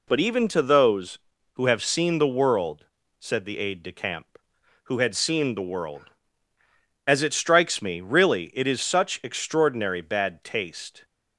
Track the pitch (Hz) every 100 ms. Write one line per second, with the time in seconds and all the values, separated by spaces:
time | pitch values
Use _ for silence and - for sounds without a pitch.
0 | _ 123 208 240 226 170 131 143 123 101
1 | 90 - _ _ _ - 127 110 - -
2 | 175 165 147 123 135 107 85 73 _ _
3 | _ _ - 113 98 - 101 92 85 -
4 | 101 82 - _ _ _ _ _ _ 123
5 | 123 95 - 160 139 101 92 90 80 71
6 | - _ _ _ _ _ _ _ _ _
7 | - 139 151 - - 170 170 - 101 85
8 | 92 151 185 101 82 127 131 127 - 180
9 | 190 - 123 - - 156 151 123 101 90
10 | 82 104 98 85 - 117 90 - - -
11 | _ _ _